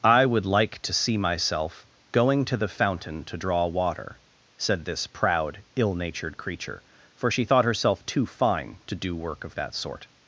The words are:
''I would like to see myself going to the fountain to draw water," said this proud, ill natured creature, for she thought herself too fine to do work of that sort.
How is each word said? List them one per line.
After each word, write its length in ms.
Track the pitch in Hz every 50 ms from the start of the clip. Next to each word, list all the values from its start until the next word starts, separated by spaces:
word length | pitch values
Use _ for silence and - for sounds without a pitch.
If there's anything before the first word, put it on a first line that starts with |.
| -
''I 220 | 113 117 123 135
would 220 | 131 120 110 95
like 340 | 95 98 104 113 - - -
to 120 | - - 92
see 220 | - - 120 113
myself 720 | 104 95 87 85 85 - - 87 78 78 82 - - - _ _ _ _ _
going 320 | - 117 120 131 139 143 135
to 120 | - 135
the 100 | 104 107
fountain 560 | 95 - - 107 101 92 87 - 90 80 80 85
to 120 | - -
draw 300 | 85 90 92 90 87 87
water," 500 | 87 82 90 90 87 80 - - - - - _ _ _ _ _ _ _
said 280 | - - - 104 85 73
this 200 | 90 80 - -
proud, 560 | - - - - 98 87 82 78 76 76 92 - _ _
ill 180 | 127 117 101 92
natured 440 | 87 87 85 78 - - 80 71
creature, 440 | - - 98 87 - - - - - _ _ _ - - _ _
for 160 | _ -
she 160 | 120 - 131 120
thought 240 | - 139 127 113
herself 380 | 117 110 - - 113 98 - -
too 200 | - - 147 120
fine 520 | - - - 131 113 92 80 65 - - - _
to 80 | - -
do 220 | 82 98 92 85
work 260 | 82 82 82 76 - -
of 120 | 80 -
that 200 | 80 73 - -
sort. 320 | - - 73 65 - - _ _ _ _